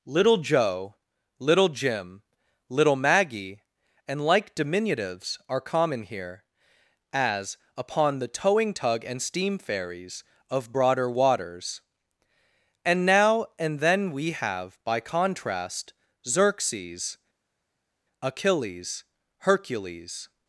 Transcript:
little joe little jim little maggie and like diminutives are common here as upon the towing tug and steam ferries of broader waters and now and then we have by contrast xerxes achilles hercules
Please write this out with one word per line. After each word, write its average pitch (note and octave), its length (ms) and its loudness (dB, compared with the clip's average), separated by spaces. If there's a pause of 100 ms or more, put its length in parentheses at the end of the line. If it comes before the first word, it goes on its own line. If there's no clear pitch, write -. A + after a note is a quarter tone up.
little F#3+ 320 4
joe A2 580 0 (440)
little E3+ 300 4
jim G#2+ 540 -4 (460)
little C#3+ 260 4
maggie C3 640 0 (460)
and D3 180 -4
like G3 300 2
diminutives C#3+ 840 -2 (100)
are C3 140 -2
common D#3+ 420 0
here F#2+ 400 -10 (720)
as G#2+ 440 -2 (200)
upon C#3 420 0
the B2+ 80 -4
towing G#3 460 0
tug A#2 320 -2
and B2+ 160 -6
steam G3 360 -2
ferries F2+ 680 -8 (260)
of A#2+ 240 -4
broader B2+ 400 2
waters A2 720 0 (1080)
and F3+ 180 2
now G#3 400 4 (140)
and D#3 220 -4
then F#3 300 2
we D3+ 200 -4
have F#2+ 540 -6
by A2+ 160 0
contrast D#3+ 920 -4 (380)
xerxes A#2+ 880 -2 (1040)
achilles C3 840 -4 (360)
hercules G2 880 -2 (180)